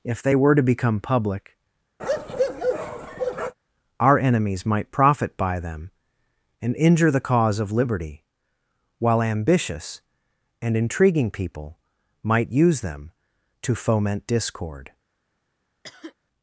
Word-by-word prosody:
If 120 -3 -6
they 135 0 +3
were 140 +2 +6
to 145 - +5
become 120 -4 +1
public, 105 -4 -3 2.4
our 140 +1 +6
enemies 110 -8 0
might 105 -1 -2
profit 140 0 +3
by 90 -2 -3
them 85 +1 -11 0.7
and 120 +1 -3
injure 165 +1 +5
the 135 -2 -1
cause 115 -4 +2
of 105 -2 -4
Liberty; 105 - -3 0.8
while 115 0 +2
ambitious 115 +10 -1 0.6
and 115 -1 -1
intriguing 135 - +2
people 85 -5 -10 0.4
might 115 0 0
use 155 0 +3
them 75 -4 -10 0.5
to 120 - -1
foment 105 -2 -2
discord. 85 - -5
115 Hz, 105 wpm, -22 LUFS, 100-130 Hz, 2.4 s, were